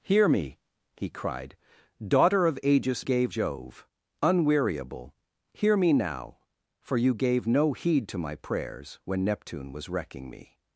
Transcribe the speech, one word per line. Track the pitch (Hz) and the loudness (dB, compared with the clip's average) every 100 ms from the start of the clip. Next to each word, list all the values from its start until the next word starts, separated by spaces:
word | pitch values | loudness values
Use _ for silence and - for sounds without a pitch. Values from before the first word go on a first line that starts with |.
"Hear | - 208 202 | 2 4 4
me," | 117 69 - _ _ _ _ | 4 0 -10 _ _ _ _
he | 90 | -8
cried, | - 92 65 67 - _ _ _ _ | -6 -6 -6 -12 -16 _ _ _ _
"daughter | 104 131 170 196 | 0 4 4 4
of | 170 135 | 0 0
Aegis | 139 139 127 123 | 2 2 2 -4
gave | - 123 123 | -2 0 0
Jove, | 90 92 69 64 - - _ _ _ | 0 -2 -4 -12 -16 -20 _ _ _
unweariable, | 156 185 151 147 117 73 65 65 64 _ _ _ _ | 0 2 2 2 2 -2 -6 -10 -14 _ _ _ _
hear | - 208 208 | -2 2 4
me | 180 | 4
now, | 139 87 65 57 - _ _ _ _ | 4 2 -4 -10 -16 _ _ _ _
for | - 127 | -2 2
you | 127 | 2
gave | 110 127 123 104 | 2 0 0 2
no | 131 156 | 2 2
heed | 127 175 151 107 | 0 0 0 0
to | 92 | -6
my | 78 | -6
prayers | 76 - 101 62 57 73 - | -8 -4 -4 -4 -10 -16 -14
when | - 95 | -4 -2
Neptune | 95 104 - 78 69 | 0 -2 -6 -10 -8
was | 71 76 | -10 -6
wrecking | 87 80 69 67 | -6 -6 -12 -12
me. | 53 - _ _ | -14 -20 _ _